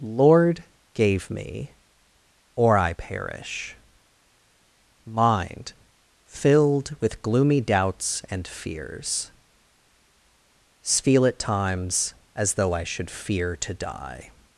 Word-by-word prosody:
Lord, 165 +9 +5 0.3
gave 100 -5 +1
me, - - -10 0.8
or 115 -2 +5
I 90 -4 +2
perish. 90 0 -9 1.3
Mind 115 -3 0 0.5
filled 145 0 +3
with 110 0 -2
gloomy 135 +6 +3
doubts 95 -4 0
and 90 -2 -7
fears; - - -6 1.5
feel 135 -1 +4
at 125 - 0
times 95 -3 -1 0.2
as 105 -1 +1
though 95 -4 0
I 85 -1 -3
should - - -6
fear 90 -4 -4
to - - -6
die. - - -11
110 Hz, 95 wpm, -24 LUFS, 95-135 Hz, 1.5 s, Lord